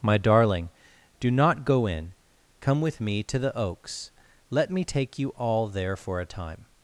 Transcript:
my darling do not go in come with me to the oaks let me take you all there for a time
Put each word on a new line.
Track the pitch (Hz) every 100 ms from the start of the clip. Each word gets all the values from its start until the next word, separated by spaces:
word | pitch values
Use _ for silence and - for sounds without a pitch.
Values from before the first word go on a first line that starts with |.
my | 107 104
darling | 110 110 113 90 82 _ - _ _ _
do | 123
not | 127 156 160
go | 135 131
in | 110 80 82 - _ _ _ _
come | - 143
with | 160 -
me | 107 104
to | 107 131
the | 131
oaks | 120 101 85 - - - _ _ _ _
let | 131 -
me | 185
take | 180 139 131 -
you | 135
all | - 120 110 110
there | 98 92 95
for | - 90
a | 90
time | - 82 80 - _